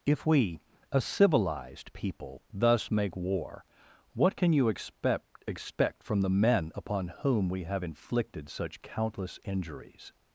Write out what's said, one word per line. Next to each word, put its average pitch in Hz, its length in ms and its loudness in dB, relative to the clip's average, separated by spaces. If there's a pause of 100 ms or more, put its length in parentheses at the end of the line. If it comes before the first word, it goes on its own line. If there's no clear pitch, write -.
If 143 220 2
we, 120 360 4 (320)
a 135 80 4
civilized 90 880 2
people, 71 500 -6 (120)
thus 117 360 2
make 104 280 0
war, 90 480 -4 (480)
what 151 240 2
can 175 160 2
you 131 160 4
expect - 560 -4 (220)
expect - 560 -4
from 101 180 0
the 95 80 2
men 98 440 4
upon 98 340 -4 (160)
whom 110 260 2
we 92 140 -2
have 90 220 -4
inflicted 85 680 -4
such - 320 -8
countless 107 640 -4
injuries?" 80 680 -6 (240)